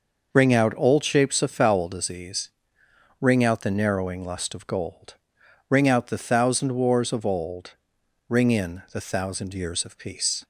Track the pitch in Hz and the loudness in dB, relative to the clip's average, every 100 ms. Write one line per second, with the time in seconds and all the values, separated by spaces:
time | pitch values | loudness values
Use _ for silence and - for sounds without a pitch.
0 | _ _ _ 135 131 120 110 - 131 147 | _ _ _ 4 6 4 2 2 2 2
1 | - 147 135 - 139 - 113 98 85 95 | 2 0 2 0 -4 2 2 2 -2 -8
2 | - 90 90 98 - _ _ _ _ _ | -8 -10 -10 -10 -12 _ _ _ _ _
3 | _ _ 127 127 120 113 107 98 107 98 | _ _ 2 4 4 2 -2 0 0 0
4 | 92 90 90 90 - 92 - 98 82 - | -4 -6 -8 -8 -8 -10 -6 -6 -6 -10
5 | - - _ _ _ _ _ 135 139 123 | -20 -20 _ _ _ _ _ 4 4 2
6 | - 104 - 120 123 123 139 123 123 123 | 0 -8 0 2 2 0 -2 0 0 0
7 | 117 120 104 92 82 90 - _ _ _ | 0 -4 -2 -4 -6 -10 -14 _ _ _
8 | _ _ _ 120 123 110 90 90 - 104 | _ _ _ 2 2 2 -2 -10 -12 -12
9 | - 95 95 95 98 95 87 85 - - | -6 -4 -4 -6 -8 -6 -6 -6 -10 -12
10 | 104 92 - - | -16 -6 -6 -4